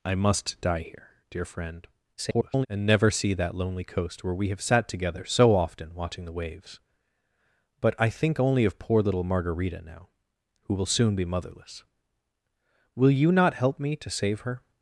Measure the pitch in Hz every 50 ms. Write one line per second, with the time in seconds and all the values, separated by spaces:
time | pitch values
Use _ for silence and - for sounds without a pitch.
0 | _ 95 95 95 101 101 101 - - - - _ - 90 85 82 - - - -
1 | - _ _ _ _ _ - 87 87 - - 90 85 82 82 87 - _ _ _
2 | _ _ _ - - - - 117 110 - - 135 131 _ 104 101 101 104 107 107
3 | 110 107 - - - 101 95 87 87 87 92 90 90 92 92 92 90 - - 95
4 | 87 85 - - - 92 90 92 101 95 101 - - - 123 120 107 - - 87
5 | 90 87 85 - 92 - - - 123 117 104 92 87 87 - - - 85 87 87
6 | 87 82 - - 90 85 82 87 85 80 82 92 _ - - - _ _ _ _
7 | _ _ _ _ _ _ _ _ _ _ _ _ _ _ _ _ - 113 - -
8 | 113 113 - - - 160 156 - 127 135 135 127 113 98 - _ - - 113 110
9 | 101 104 92 90 90 90 92 92 85 85 82 87 92 90 82 85 85 80 78 -
10 | 95 _ _ _ _ _ _ _ _ _ _ _ _ - 101 95 98 - - -
11 | 123 110 101 95 90 85 90 90 80 82 - - - - - - _ _ _ _
12 | _ _ _ _ _ _ _ _ _ _ _ _ _ _ _ _ _ _ _ 120
13 | 127 139 139 131 147 165 185 185 185 170 - - 127 135 156 - 143 143 151 -
14 | - 98 - - - 101 107 104 - 123 123 123 _ _ _ _